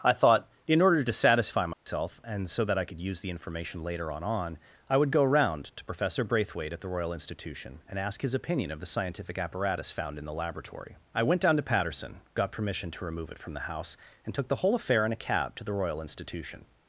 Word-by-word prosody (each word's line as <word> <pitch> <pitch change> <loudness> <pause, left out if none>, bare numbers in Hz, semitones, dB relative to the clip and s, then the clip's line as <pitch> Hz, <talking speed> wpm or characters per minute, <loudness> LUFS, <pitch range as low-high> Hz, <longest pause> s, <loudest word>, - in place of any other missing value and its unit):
"I - - +8
thought, - - +6 0.2
in 160 +1 +7
order 175 -6 +7
to 120 -2 0
satisfy 115 -2 +6
myself, - - -5
and 100 -5 -5
so 115 +7 +1
that 105 -2 +1
I 95 - +1
could 85 -2 -13
use 95 0 -4
the 95 0 -6
information 85 -1 -7
later 85 -2 -4
on 75 +2 -7
on, 90 -7 -2 0.3
I 135 - +5
would 145 0 +4
go 150 -2 +6
round 130 - +4
to - - -11
Professor - - -1
Braithwaite 80 +2 -1
at 85 - -8
the 95 - -9
Royal 85 -2 -2
Institution 80 -3 -8
and 95 - -8
ask 100 +1 -2
his 135 -2 -1
opinion 165 - -1
of 75 - -7
the 90 - -9
scientific 90 0 -2
apparatus - - -1
found 75 -1 -5
in 75 - -9
the 75 - -7
laboratory. 85 +1 -7 0.2
I 115 - +3
went 175 +6 +3
down 155 - +6
to - - +2
Patterson, 85 - -1
got - - 0
permission 100 -5 -3
to 90 - -7
remove 80 -1 -6
it - - -13
from - - -10
the - - -5
house, - - -4 0.3
and - - -7
took 140 -3 -2
the - - -1
whole 200 +6 +5
affair 110 - +3
in 110 - +1
a 115 - -4
cab - - 0
to - - -9
the 105 - -2
Royal 95 -5 -1
Institution." 80 -2 -7
95 Hz, 235 wpm, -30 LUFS, 85-120 Hz, 0.3 s, I